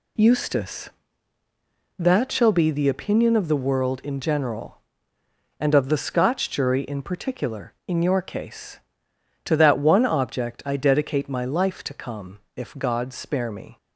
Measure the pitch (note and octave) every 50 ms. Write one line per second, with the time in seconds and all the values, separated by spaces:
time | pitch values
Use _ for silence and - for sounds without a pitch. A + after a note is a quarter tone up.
0 | _ _ _ - G#3 A3+ B3 - - - - A#2 F#2+ - - - - - _ _
1 | _ _ _ _ _ _ _ _ _ _ _ _ _ _ _ _ _ _ _ -
2 | E3 F3 F3+ G#3 C4 - - - A#3+ A3+ F#3 E3+ D#3+ D#3 D3 C#3+ C#3+ C#3 C3 -
3 | - - G3+ A3+ A#3 A#3 A#3 A3 F3+ D3+ D#3 C#3 B2+ C3+ C3+ C3 C3 B2+ C3 B2+
4 | - C#3+ C#3 C#3 - D#3+ D3+ D3 C3+ B2 A2 G#2+ - - - _ _ _ _ _
5 | _ _ _ _ _ _ _ _ _ _ _ _ D3+ D3 D3 C#3+ C3 C3+ D3+ C#3
6 | - - - F3 F3 A3 C4+ - - - - - C3+ B2+ B2+ C3 - - C#3+ C#3
7 | C3+ - F3+ - - C4+ C4 - D#3 A#2+ A2 G#2 F2+ - _ _ _ - F3 E3+
8 | E3+ F3+ F#3+ F#3+ F3+ - - - D#2 - - - - - - - _ _ _ _
9 | _ _ _ _ _ _ _ _ _ - E3 C#3+ D#3 D3+ - D3 C#3+ D3+ F3 G#3+
10 | B3+ A#3 - C#3+ C3 A#2 - C3 A#2+ A#2+ - - - C#3 C#3 C3+ C3 C#3 C3+ C#3+
11 | D3 - - C#3 C#3 - C3+ B2+ B2 B2+ C#3+ E3+ F#3+ F#3+ - - - - - -
12 | - C3 A2+ G#2+ F#2+ F#2 G2 - _ _ _ - A#2+ - - C3+ C3+ B2+ A#2+ A#2+
13 | B2+ C3 - - - _ D3+ B2+ A#2+ A#2 G#2 G2+ F#2+ - - _ _ _ _